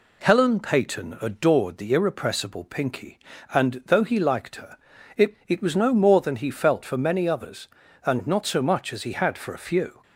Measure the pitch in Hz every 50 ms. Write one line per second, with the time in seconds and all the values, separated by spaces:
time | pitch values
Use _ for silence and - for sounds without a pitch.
0 | _ _ _ _ - - 208 247 254 247 233 196 - - - 143 113 - - 107
1 | 90 85 85 - - 113 98 _ - 165 160 135 101 90 82 - 104 107 123 160
2 | 202 190 - - - 120 107 - - 101 - 87 87 _ - - 143 127 - -
3 | - - - _ _ - - - - - - 139 131 127 123 127 _ - 175 208
4 | 226 - 233 214 170 147 131 - - - - - - - - _ _ _ - -
5 | - - - - 208 208 - _ _ - 175 170 196 175 147 185 220 262 262 214
6 | 190 202 196 180 - 151 139 110 139 139 - - - 156 131 - - - 143 127
7 | 135 160 175 185 175 170 160 131 - - - - - _ _ _ _ _ _ _
8 | - 151 127 120 98 139 180 208 - - - 156 131 151 185 147 - - 127 107
9 | - 120 - - 185 160 - - - - - - - - 170 185 156 - - _
10 | _ _ _